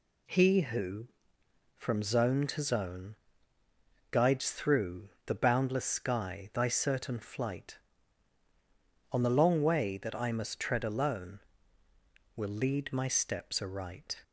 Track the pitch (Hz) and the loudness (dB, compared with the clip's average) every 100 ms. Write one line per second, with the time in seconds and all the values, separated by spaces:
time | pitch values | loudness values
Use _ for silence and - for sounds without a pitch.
0 | _ _ _ 185 185 196 131 117 92 104 | _ _ _ 4 6 6 2 -2 -4 -6
1 | 120 _ _ _ _ _ _ _ - 107 | -10 _ _ _ _ _ _ _ -2 -2
2 | 104 117 120 135 143 - 143 113 92 92 | 2 4 4 2 0 -4 -2 -2 -2 -8
3 | 98 110 _ _ _ _ _ _ _ _ | -12 -16 _ _ _ _ _ _ _ _
4 | _ 123 123 135 - - - 139 92 90 | _ 4 4 2 -2 -4 2 2 2 -4
5 | 95 _ - 104 127 123 131 127 - - | -14 _ -6 4 4 6 2 0 -2 -4
6 | - 120 95 90 98 120 123 - - 131 | -2 -2 -2 -6 -6 -2 0 0 0 -2
7 | - 117 - - 117 90 - - _ _ | -4 -8 -8 -4 -4 -4 -12 -20 _ _
8 | _ _ _ _ _ _ _ _ _ _ | _ _ _ _ _ _ _ _ _ _
9 | _ 123 120 127 170 170 147 165 101 95 | _ 0 4 4 4 4 2 2 0 -2
10 | 113 110 120 113 107 - - 120 110 110 | -6 -4 -2 -2 -4 -6 -2 -2 -2 0
11 | 143 107 90 101 _ _ _ _ _ _ | -2 -2 -8 -16 _ _ _ _ _ _
12 | _ _ _ - 104 104 131 139 139 131 | _ _ _ -6 -4 -2 0 0 -2 -4
13 | 131 - - 92 - - 95 95 92 95 | -2 -2 -2 -6 -4 -6 -4 -6 -8 -10
14 | - - _ | -12 -14 _